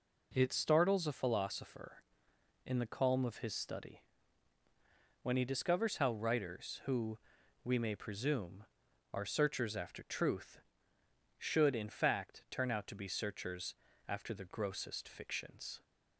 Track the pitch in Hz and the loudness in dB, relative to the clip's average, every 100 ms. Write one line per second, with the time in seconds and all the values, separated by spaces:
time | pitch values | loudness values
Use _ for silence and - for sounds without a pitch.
0 | _ _ _ 135 131 - - 156 180 196 | _ _ _ 2 2 2 4 6 6 4
1 | 160 - 127 110 98 - - - - - | 0 0 2 2 2 -4 -10 -12 -14 -16
2 | _ _ _ _ _ _ - 127 120 - | _ _ _ _ _ _ -2 0 0 2
3 | 131 131 127 - 113 - - 98 - - | 4 4 2 -2 -6 -4 -6 -6 -8 -16
4 | _ _ _ _ _ _ _ _ _ _ | _ _ _ _ _ _ _ _ _ _
5 | _ _ 123 127 127 135 - 180 220 - | _ _ 0 2 2 0 2 2 2 2
6 | 135 110 113 120 90 90 - - - 127 | 2 2 2 2 0 -8 -10 -8 -2 0
7 | 110 113 - - _ _ 123 123 113 104 | 0 -4 -14 -20 _ _ 0 2 2 -2
8 | - 101 131 139 90 98 107 _ _ _ | -4 -2 0 0 -2 -10 -18 _ _ _
9 | _ 101 101 - 147 - 113 104 92 - | _ -6 -2 2 2 2 -2 -2 -4 -8
10 | - - 160 95 - - _ _ _ _ | -8 0 0 0 -6 -20 _ _ _ _
11 | _ _ _ _ - 165 147 123 107 - | _ _ _ _ 0 6 6 4 -4 2
12 | 147 107 95 - _ - 127 110 - 101 | 2 2 -4 -14 _ -2 0 0 -2 -8
13 | 98 - 104 - 92 90 - - _ _ | -6 -2 -4 -4 -6 -6 -8 -12 _ _
14 | - 101 - 98 92 - 101 98 - - | -6 -6 -4 -8 -6 -2 -2 -2 -8 -8
15 | - - - - - - - - _ _ | -10 -12 -6 -6 -6 -12 -12 -12 _ _
16 | _ | _